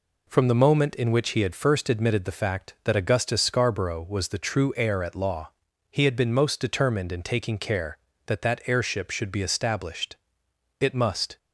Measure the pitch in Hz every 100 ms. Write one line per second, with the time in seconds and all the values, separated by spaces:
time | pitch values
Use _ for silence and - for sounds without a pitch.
0 | _ _ _ - 127 120 139 151 147 -
1 | 117 117 - 110 98 - 143 147 - 110
2 | 113 107 92 - 101 95 - _ - 104
3 | 90 123 - 107 - 123 123 98 92 82
4 | 85 101 90 98 - 139 135 123 113 98
5 | 87 92 95 85 78 _ _ _ _ -
6 | 143 120 120 120 147 - 120 - 135 107
7 | 90 87 - 120 - 107 - 101 78 -
8 | _ _ - 107 117 120 - 123 - 101
9 | - - 107 101 92 - 117 107 87 -
10 | - - _ _ _ _ _ _ 139 131
11 | 117 90 - - _